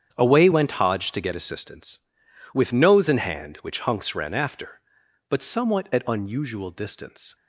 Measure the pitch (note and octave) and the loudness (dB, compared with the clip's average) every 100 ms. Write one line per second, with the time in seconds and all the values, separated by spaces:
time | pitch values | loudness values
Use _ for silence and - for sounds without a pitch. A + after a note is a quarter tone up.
0 | _ - B2 D3 F#3 D#3+ D3 - F#2+ F#2+ | _ 2 6 8 6 4 0 0 0 0
1 | - G#2 F#2 F2 - E2 - D2+ - - | -4 -6 -6 -6 -8 -8 -12 -16 -16 -16
2 | _ _ _ _ - C3 A#2+ A#2+ E3+ G3+ | _ _ _ _ -6 0 2 4 6 6
3 | F3+ B2+ F#2+ D2+ D2 D2+ - - - G#2+ | 4 0 -2 -8 -12 -14 -10 -6 -4 -4
4 | - - D2+ A2 C#3+ - - - _ _ | -4 -6 -4 -4 -4 -8 -18 -18 _ _
5 | _ _ _ C3+ - A#3 A#3+ G3+ F#3 B2 | _ _ _ -4 -2 -4 -2 -2 0 -2
6 | - A2 G2 A#2+ C#3+ A2 F#2 F2 G#2 - | -2 -4 -4 -6 -6 -8 -10 -8 -10 -10
7 | - - - - | -16 -12 -12 -12